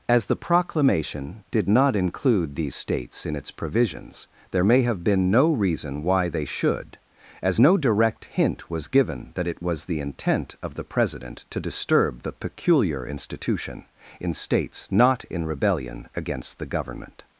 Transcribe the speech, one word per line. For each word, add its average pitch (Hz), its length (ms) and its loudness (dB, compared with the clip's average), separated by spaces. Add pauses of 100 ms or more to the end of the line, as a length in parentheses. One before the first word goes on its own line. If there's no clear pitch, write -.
As 120 160 4
the 123 100 0
Proclamation 110 1160 0
did 95 180 2
not 123 260 4
include 92 600 0
these 76 200 -2
states - 540 -4
in 76 80 -2
its 71 160 -6
provisions, 78 760 -4 (240)
there 90 140 2
may 123 180 6
have 110 200 0
been 95 280 4
no 135 200 4
reason 78 520 0
why 90 260 2
they 78 160 -2
should, - 540 -4 (440)
as 95 180 2
no 151 180 6
direct 113 500 2
hint - 440 -2
was 80 180 -4
given 69 460 0
that 87 140 -2
it 85 140 -6
was 85 240 -2
the 80 140 0
intent 73 600 -2
of 76 120 -6
the 76 100 -6
President 67 680 -2
to 104 100 -4
disturb 85 600 0
the 78 100 -4
"peculiar 90 720 0
institution" 71 800 -6 (340)
in 87 140 -2
states - 560 -2
not 123 340 4
in 82 220 -4
rebellion 71 680 -2
against 76 440 -6
the 76 80 -6
Government. 65 580 -8 (160)